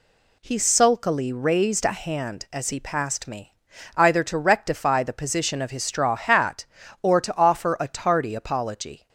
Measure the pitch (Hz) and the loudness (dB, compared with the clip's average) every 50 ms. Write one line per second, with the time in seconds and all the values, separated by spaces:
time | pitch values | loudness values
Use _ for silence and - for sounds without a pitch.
0 | _ _ _ _ _ _ _ _ - - 247 214 - - - - 233 233 240 - | _ _ _ _ _ _ _ _ -8 -6 -4 -2 0 2 4 6 6 6 4 2
1 | - 185 156 143 131 127 123 123 131 156 170 185 190 220 214 - - - 196 - | 0 -2 -2 0 -2 -4 -4 -2 0 0 2 2 2 0 0 0 -2 -2 -4 -4
2 | - 170 156 147 131 117 104 95 - _ - 139 127 - 139 139 - - - 147 | -8 -6 -6 -6 -6 -8 -10 -12 -16 _ -10 -8 -6 -6 -8 -8 -10 -6 -4 -4
3 | 143 139 - - - 131 113 104 98 _ _ _ _ _ - - - - - - | -4 -4 -6 -8 -8 -12 -14 -14 -16 _ _ _ _ _ -20 -20 -20 -8 2 4
4 | 170 170 160 170 160 - 165 156 151 185 202 214 - - 156 - - 143 135 131 | 4 6 6 2 -2 -2 -4 -2 4 4 2 2 2 -6 -6 0 0 2 2 2
5 | 127 127 - - 151 135 - 170 156 - 143 139 131 123 135 127 - - - 156 | 0 -2 -6 -8 -6 -4 -4 -2 -2 -2 -4 -4 -6 -6 -6 -8 -8 -6 -2 0
6 | 143 123 113 - - - 233 196 131 101 - - - _ _ - - - - _ | 0 0 0 -2 2 4 4 4 4 0 -4 -10 -20 _ _ -20 -20 -20 -12 _
7 | - 190 180 180 - - - - 170 170 170 - - 175 170 - 165 135 - - | 2 4 4 4 2 0 0 4 4 4 4 2 -2 -4 -2 -2 -6 -8 -8 -4
8 | - 180 170 165 139 113 107 110 _ - 143 127 120 113 104 _ - 78 71 - | 0 2 2 2 0 -2 -6 -8 _ -4 -4 -4 -2 -4 -8 _ -12 -14 -14 -18
9 | _ _ | _ _